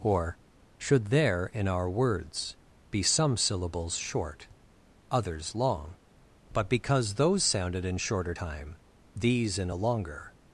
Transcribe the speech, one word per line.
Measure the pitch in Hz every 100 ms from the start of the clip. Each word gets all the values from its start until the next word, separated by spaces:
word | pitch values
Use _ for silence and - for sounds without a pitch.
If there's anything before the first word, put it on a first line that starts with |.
Or, | 110 95 82 - - - - -
should | - 139 104
there | 139 143 90 90
in | 117 98
our | 90 90
words | 98 127 92 78 - - - - - -
be | 104
some | 92 - 156 113
syllables | - 98 87 87 82
short, | - - 117 78 - - - - - - - -
others | 127 92 80 78
long, | 107 131 92 78 90 - - - - -
but | - 104
because | 120 - 139 110
those | 101 156 196
sounded | - 104 90 90
in | 92 92
shorter | - 101 87
time, | 85 85 76 76 - - _ - -
these | 120 123 110 95
in | 90
a |
longer | 90 113 120 92 - - - -